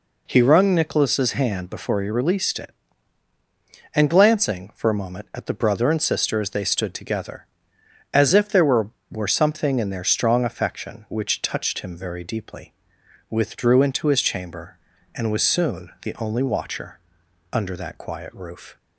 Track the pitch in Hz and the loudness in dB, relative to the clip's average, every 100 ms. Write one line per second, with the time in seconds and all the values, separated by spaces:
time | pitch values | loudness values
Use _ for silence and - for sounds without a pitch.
0 | _ _ _ 131 120 160 202 175 156 151 | _ _ _ 4 8 6 6 2 2 2
1 | 143 - 127 104 127 95 90 101 - 104 | 2 2 -2 0 -2 -2 -6 -8 -2 -2
2 | 98 113 139 196 - - 85 _ _ _ | 0 0 0 -2 -4 -6 -10 _ _ _
3 | _ _ _ _ _ _ _ - - - | _ _ _ _ _ _ _ -20 -4 2
4 | 147 170 208 220 - 90 95 _ 113 107 | 4 6 6 4 0 -4 -8 _ -2 0
5 | 92 92 - - - 107 110 101 123 160 | -4 -10 -10 -10 -8 0 0 2 0 0
6 | - 104 - 110 101 104 98 - 101 - | -2 -2 -2 -2 -2 -4 -2 -2 -4 -6
7 | 104 101 - - _ _ _ _ _ _ | -4 -4 -4 -14 _ _ _ _ _ _
8 | _ 139 139 190 202 196 151 123 107 _ | _ 2 6 4 4 4 6 4 2 _
9 | _ 110 101 - 156 151 147 131 98 95 | _ -6 -4 2 0 2 0 0 0 -2
10 | - - 117 120 123 - 98 - - - | -2 0 2 2 0 -2 -4 -4 -12 -14
11 | - 107 101 - - - - - 92 87 | -8 -6 -4 -4 -4 -4 -4 -6 -8 -8
12 | 92 87 87 113 - - - _ _ _ | -6 -8 -6 -8 -8 -16 -16 _ _ _
13 | _ - _ 110 110 - 120 127 139 - | _ -20 _ -2 -2 0 4 6 4 2
14 | 151 139 - 95 90 82 87 _ _ _ | 0 0 -2 -6 -8 -12 -14 _ _ _
15 | _ - 113 107 - - 160 90 90 - | _ -4 -2 0 0 0 -2 -4 -12 -10
16 | 110 - 110 113 135 95 80 - - - | -10 -6 -4 -2 0 -2 -4 -10 -12 -16
17 | _ _ _ _ _ 120 95 90 82 - | _ _ _ _ _ -4 -4 -6 -8 -10
18 | - 82 82 101 87 87 - - _ | -8 -8 -10 -12 -12 -12 -18 -20 _